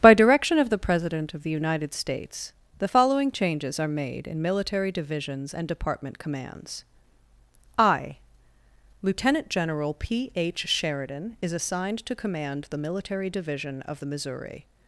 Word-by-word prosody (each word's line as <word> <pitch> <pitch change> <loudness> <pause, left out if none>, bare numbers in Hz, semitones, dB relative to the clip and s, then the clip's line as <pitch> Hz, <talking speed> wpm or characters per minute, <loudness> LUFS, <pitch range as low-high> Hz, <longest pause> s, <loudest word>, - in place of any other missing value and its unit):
By 225 -1 +15
direction 270 +9 +7
of 280 -6 +4
the 215 - +3
President 170 -3 0
of 150 - -10
the 160 - -3
United 155 -1 -1
States, - - -5 0.3
the 200 - +1
following 265 +5 +5
changes 155 - -1
are 155 - +1
made 145 -4 -4
in 160 -2 -5
military 195 +2 0
divisions 145 -4 -5
and 170 +1 -5
department 150 -5 -5
commands: 140 -5 -8 0.9
I. - - +5 0.8
Lieutenant 260 +10 +2
General 155 -4 -1
P 235 - -3
H. 175 0 -1
Sheridan 150 - -1
is 175 -2 -3
assigned 185 +5 -2
to 250 +2 -6
command 150 -10 -4
the 150 0 -5
Military 195 +3 -3
Division 145 -7 -5
of 150 -1 -9
the 140 - -8
Missouri. 140 -2 -7
165 Hz, 145 wpm, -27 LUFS, 150-200 Hz, 0.9 s, By